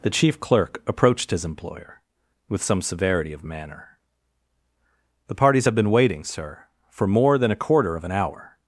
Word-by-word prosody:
The -, -, -1 dB
chief 160 Hz, -2 st, +2 dB
clerk -, -, 0 dB
approached 125 Hz, -1 st, +1 dB
his 85 Hz, -2 st, -3 dB
employer, 80 Hz, -2 st, -13 dB, 0.5 s
with -, -, -4 dB
some 90 Hz, -, 0 dB
severity 90 Hz, -3 st, -2 dB
of 75 Hz, -, -16 dB
manner. 80 Hz, -1 st, -14 dB, 1.3 s
"The -, -, -9 dB
parties 135 Hz, -2 st, +4 dB
have 125 Hz, -3 st, +2 dB
been 110 Hz, -2 st, +1 dB
waiting, 120 Hz, -9 st, +3 dB
sir, -, -, -11 dB, 0.2 s
for 105 Hz, -, -3 dB
more 125 Hz, +8 st, +4 dB
than 120 Hz, -4 st, +1 dB
a 105 Hz, -, -1 dB
quarter 145 Hz, -, +1 dB
of 85 Hz, -, -11 dB
an 90 Hz, -, -8 dB
hour." 95 Hz, -1 st, -5 dB
100 Hz, 175 wpm, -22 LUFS, 80-125 Hz, 1.3 s, parties